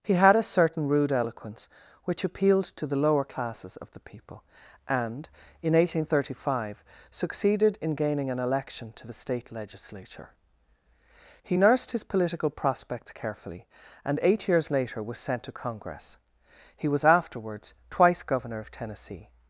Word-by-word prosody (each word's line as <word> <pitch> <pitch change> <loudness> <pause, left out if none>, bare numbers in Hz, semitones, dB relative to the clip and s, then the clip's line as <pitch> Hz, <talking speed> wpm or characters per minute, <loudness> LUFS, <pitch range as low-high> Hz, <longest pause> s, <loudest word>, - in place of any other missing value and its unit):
He 205 - +1
had 195 +2 +8
a 225 - +4
certain 165 -7 +3
rude 145 0 +2
eloquence 115 -3 -3 0.4
which 180 0 -2
appealed 195 +1 +3
to 150 - -6
the 140 - -3
lower 145 0 +3
classes 115 -8 -6
of - - -16
the - - -18
people, - - -19 0.4
and, 130 +2 -3 0.3
in 165 -1 +1
eighteen 165 -1 +3
thirty 145 -3 -2
five, 110 -7 -3 0.3
succeeded 210 0 +3
in 155 -1 -2
gaining 145 -2 -1
an 125 0 -3
election 125 -3 -3
to - - -10
the 120 - -10
state 125 0 -3
legislature. 105 -3 -8 1.1
He 180 - -1
nursed 215 +7 +6
his 235 -3 -2
political 170 -5 0
prospects 135 -2 -3
carefully, - - -10 0.4
and 145 +2 -2
eight 195 +2 +3
years 165 -3 +3
later, 130 -5 -2
was 115 +3 -3
sent 125 -4 +2
to - - -9
Congress. 115 -4 -7 0.6
He 150 - -3
was 145 +1 +1
afterwards 125 -11 +2 0.2
twice 175 -1 +6
governor 120 -5 -4
of 110 - -14
Tennessee. 105 - -7
145 Hz, 155 wpm, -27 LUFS, 120-175 Hz, 1.1 s, had